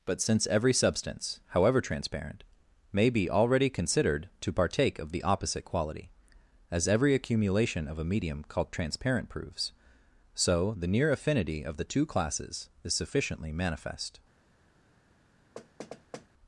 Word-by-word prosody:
But -, -, -2 dB
since 110 Hz, -1 st, +3 dB
every 125 Hz, +5 st, +4 dB
substance, 125 Hz, -, +1 dB
however -, -, +4 dB
transparent, 70 Hz, -, -6 dB, 0.5 s
may 105 Hz, +5 st, +5 dB
be 105 Hz, -9 st, +1 dB
already 130 Hz, +6 st, +4 dB
considered 85 Hz, -, +1 dB
to -, -, -3 dB
partake -, -, +2 dB
of 80 Hz, -, -9 dB
the 85 Hz, -, -5 dB
opposite -, -, 0 dB
quality -, -, -5 dB, 0.6 s
(as 85 Hz, +1 st, +1 dB
every 115 Hz, +8 st, +5 dB
accumulation 110 Hz, -, +1 dB
of 80 Hz, +2 st, -9 dB
a 80 Hz, -, -4 dB
medium 85 Hz, -6 st, -3 dB
called 75 Hz, -, -4 dB
transparent -, -, -2 dB
proves), -, -, -5 dB, 0.6 s
so 90 Hz, +4 st, +2 dB
the 85 Hz, -5 st, -5 dB
near 115 Hz, -, +3 dB
affinity 95 Hz, -, 0 dB
of 80 Hz, 0 st, -8 dB
the 85 Hz, -, -4 dB
two 140 Hz, -, 0 dB
classes 85 Hz, -, -3 dB
is -, -, 0 dB
sufficiently 80 Hz, -, -2 dB
manifest. 85 Hz, -1 st, -5 dB
95 Hz, 130 wpm, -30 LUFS, 80-115 Hz, 0.6 s, may